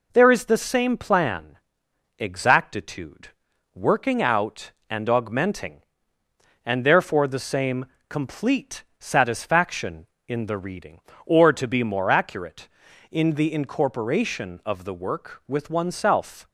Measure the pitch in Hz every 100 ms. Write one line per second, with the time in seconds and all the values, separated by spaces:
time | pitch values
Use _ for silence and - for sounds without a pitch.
0 | _ 233 247 240 - 220 - 254 247 240
1 | - 190 143 90 76 _ _ _ _ _
2 | _ _ 107 90 123 151 - 107 - -
3 | 80 - - _ _ _ _ 92 110 214
4 | 269 247 135 110 107 - - _ _ 110
5 | 107 123 107 120 185 - 85 71 _ _
6 | _ _ _ _ _ _ - 123 127 175
7 | - 151 143 131 - 139 131 127 131 _
8 | _ 151 135 - 226 262 - - _ _
9 | - 147 120 113 - 165 175 - 98 82
10 | - _ - 117 107 104 95 92 78 80
11 | _ - - 160 165 139 127 127 113 98
12 | 95 147 - 98 85 - - _ _ -
13 | _ 160 160 151 156 151 135 - 139 -
14 | 110 175 226 - 98 87 107 95 90 90
15 | 92 151 - - - 143 - 165 175 -
16 | 208 123 - - -